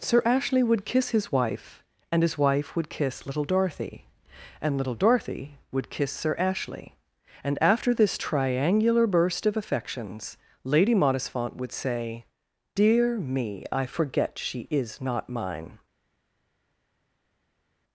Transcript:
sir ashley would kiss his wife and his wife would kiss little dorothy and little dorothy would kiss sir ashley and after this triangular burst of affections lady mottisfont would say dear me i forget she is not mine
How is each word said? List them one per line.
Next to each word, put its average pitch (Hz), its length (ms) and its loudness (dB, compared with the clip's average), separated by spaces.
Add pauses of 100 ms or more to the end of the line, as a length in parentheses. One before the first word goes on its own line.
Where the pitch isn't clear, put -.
sir 240 220 2
ashley 254 380 2
would 226 200 2
kiss - 280 0
his 214 200 0
wife 120 520 -2 (280)
and 170 120 4
his 165 120 0
wife 143 400 0
would 160 140 -2
kiss - 380 -4
little 143 180 -4
dorothy 185 640 -2 (520)
and 143 160 0
little 131 200 -2
dorothy 160 640 0 (120)
would 131 200 -4
kiss 139 200 -2
sir - 280 -2
ashley - 560 -4 (480)
and 143 180 -2
after 226 320 4
this 226 240 2
triangular 185 920 2
burst 175 360 0
of 208 120 2
affections 113 800 -6 (260)
lady 170 320 4
mottisfont 131 600 2
would 123 160 -6
say 120 520 -4 (500)
dear 233 440 4
me 127 540 -2
i 131 140 0
forget - 520 -2
she - 320 -8
is 131 300 -2
not 127 280 -4
mine 92 520 -6 (2250)